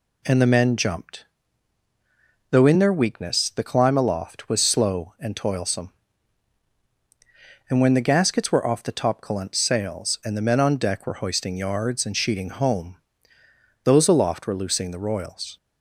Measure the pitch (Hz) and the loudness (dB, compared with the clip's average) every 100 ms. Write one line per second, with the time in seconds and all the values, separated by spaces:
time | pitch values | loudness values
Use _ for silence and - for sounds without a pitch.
0 | _ _ - 131 123 123 123 117 107 82 | _ _ 0 2 4 4 2 0 -2 -6
1 | - - _ _ _ _ _ _ _ _ | -12 -20 _ _ _ _ _ _ _ _
2 | _ _ _ _ _ 131 135 170 202 180 | _ _ _ _ _ 6 6 6 2 2
3 | 113 - 87 - - - - 127 127 139 | -2 -2 -4 -4 -4 -6 -2 2 2 2
4 | 123 82 - - - 110 - - 104 92 | 0 -2 -8 -16 -6 -2 0 2 0 -2
5 | 85 _ 110 98 110 95 87 - 85 _ | -8 _ -10 -4 -4 -4 -6 -8 -10 _
6 | _ _ _ _ _ _ _ _ _ _ | _ _ _ _ _ _ _ _ _ _
7 | _ _ _ _ - - _ 127 131 131 | _ _ _ _ -20 -20 _ 2 4 4
8 | 123 147 185 - - 147 120 113 - - | 4 2 2 -2 0 0 0 -4 -6 -4
9 | 120 107 - 101 95 - - 120 98 85 | -4 -4 -6 -6 -6 -4 -2 -2 -4 -8
10 | 101 - 110 104 110 123 139 139 107 95 | -8 -6 -6 -2 0 2 2 2 -2 -2
11 | - - 95 - 98 92 98 101 117 123 | -8 -6 -6 -6 -6 -6 -4 -2 -4 -4
12 | 107 95 - 98 92 - 135 101 85 87 | -6 -4 -4 -4 -6 -2 -2 -2 -6 -18
13 | _ _ _ _ _ _ _ _ - 143 | _ _ _ _ _ _ _ _ 4 6
14 | 156 160 90 82 - 95 95 - 92 87 | 6 4 2 -2 -6 -6 -4 -4 -6 -6
15 | 104 107 87 - - - _ _ | -4 -4 -6 -12 -16 -16 _ _